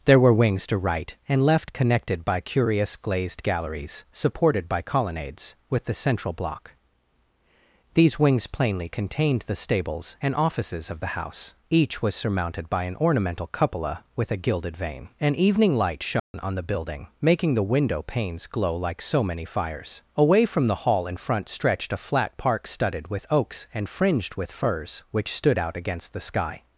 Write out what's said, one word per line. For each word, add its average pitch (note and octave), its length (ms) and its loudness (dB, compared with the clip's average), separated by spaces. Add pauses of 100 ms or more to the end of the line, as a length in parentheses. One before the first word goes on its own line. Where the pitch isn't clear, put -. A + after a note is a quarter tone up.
There C3+ 140 10
were B2+ 140 8
wings G#2+ 340 4
to G2+ 120 0
right E2+ 360 -4 (140)
and C3+ 160 4
left, D#3+ 280 2
connected A#2 520 0
by F#2 160 0
curious A2 540 0
glazed F#2 480 -4
galleries, D#2 680 -4
supported C3 560 0
by F2 140 -2
colonnades, E2 760 -4 (140)
with B2+ 140 0
the A#2 100 -4
central A2 400 0
block. - 400 -8 (1200)
These E3 240 6
wings C#3 300 4
plainly F#2+ 420 -2
contained B2 540 0
the G#2 120 -4
stables E2 680 -2
and C#3 140 0
offices G#2+ 540 -2
of E2+ 120 -8
the - 140 -6
house. - 380 -8 (160)
Each D#3+ 320 2
was G#2 140 0
surmounted F2+ 540 -2
by F#2 140 0
an F2+ 120 -4
ornamental F#2+ 520 0
cupola E2 580 -2 (100)
with - 160 -2
a A2 60 -2
gilded F2 400 -2
vane. D#2 320 -8 (100)
An D3 160 2
evening G3 400 4
light G2 260 0
shone - 380 -4
on F#2+ 160 -4
the F#2 80 -2
building, D#2+ 440 -6 (120)
making D#3+ 360 2
the G#2+ 80 2
window G#2 380 0
panes F2 460 -6
glow F#2 280 -2
like F2 260 -4
so D3 200 0
many E2+ 220 -2
fires. D#2+ 580 -6 (140)
Away F3 300 6
from D3 220 2
the G2+ 140 0
Hall F#2+ 260 2
in F2+ 100 -6
front A2 320 -2
stretched - 420 -2
a G2 60 -2
flat - 400 -2
park A#2+ 300 0
studded F2 420 -2
with G2+ 200 -6
oaks - 440 0
and G#2 160 -4
fringed F3 460 0
with F2+ 160 -6
firs, E2 600 -4
which G#2+ 220 -2
stood C3 240 2
out E2 180 -4
against F2 380 -6
the - 80 -6
sky. E2 400 -4 (160)